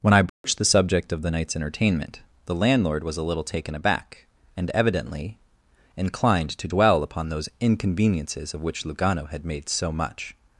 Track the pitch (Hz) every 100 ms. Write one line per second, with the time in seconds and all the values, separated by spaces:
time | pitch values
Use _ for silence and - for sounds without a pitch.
0 | 107 101 90 _ - - 104 104 92 90
1 | - 82 82 82 80 85 76 - 110 82
2 | - - - _ - 87 110 131 87 76
3 | 80 78 80 80 78 82 78 76 98 95
4 | - - _ _ _ - 87 - 113 90
5 | 60 76 85 - _ _ _ _ _ -
6 | 92 - 123 92 78 - 85 90 110 85
7 | 76 - 80 78 76 _ 120 110 101 85
8 | 107 85 73 71 - 78 80 - 80 73
9 | 92 87 73 76 82 73 - - 87 80
10 | 78 - - - _